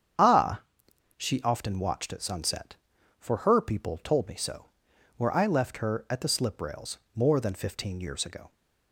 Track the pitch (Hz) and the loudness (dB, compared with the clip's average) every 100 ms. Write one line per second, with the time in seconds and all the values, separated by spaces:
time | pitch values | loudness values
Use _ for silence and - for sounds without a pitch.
0 | _ - 214 226 58 - _ _ _ _ | _ 4 6 8 4 -6 _ _ _ _
1 | _ _ - 131 117 120 110 95 92 - | _ _ -4 0 0 -2 -2 -2 -2 -4
2 | - - - 90 - - - - _ _ | -6 -8 -6 -4 -2 -4 -10 -20 _ _
3 | _ _ - 120 - 233 - 107 - 82 | _ _ -2 2 6 4 4 -4 -2 -6
4 | - 151 95 - - - - _ _ _ | 0 0 0 -6 -8 -8 -16 _ _ _
5 | _ _ 120 165 208 147 127 - 110 110 | _ _ 0 2 2 2 0 -4 -2 -2
6 | - 127 156 - 120 - 80 - - - | -4 -4 -2 0 -2 -2 -8 -8 -12 -14
7 | _ 110 131 143 113 92 101 - 104 90 | _ 0 4 4 0 -4 -6 -6 -8 -6
8 | 87 69 - - - _ _ _ _ | -6 -6 -8 -10 -18 _ _ _ _